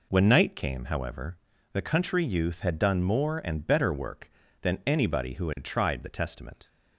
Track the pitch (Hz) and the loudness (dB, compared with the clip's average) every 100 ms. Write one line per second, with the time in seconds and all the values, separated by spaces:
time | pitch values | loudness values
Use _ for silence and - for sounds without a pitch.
0 | _ 92 101 135 - - 73 65 64 76 | _ 4 6 6 4 0 -4 -4 -4 -4
1 | 62 - 73 85 _ _ _ 98 - 165 | -4 -6 -10 -10 _ _ _ -6 0 0
2 | 180 180 160 90 82 85 92 80 101 92 | 0 -2 0 0 0 0 -4 2 2 2
3 | 90 117 151 160 - 80 73 151 117 71 | 2 0 0 -4 -4 -4 0 2 2 -2
4 | 60 - - _ _ _ 92 95 - 151 | -6 -8 -18 _ _ _ -2 -2 0 2
5 | 104 76 64 65 85 71 - 120 95 67 | 2 0 -2 -4 -4 -4 -4 -2 0 -2
6 | - - 85 - 60 - - _ _ | -6 -6 -6 -6 -12 -16 -20 _ _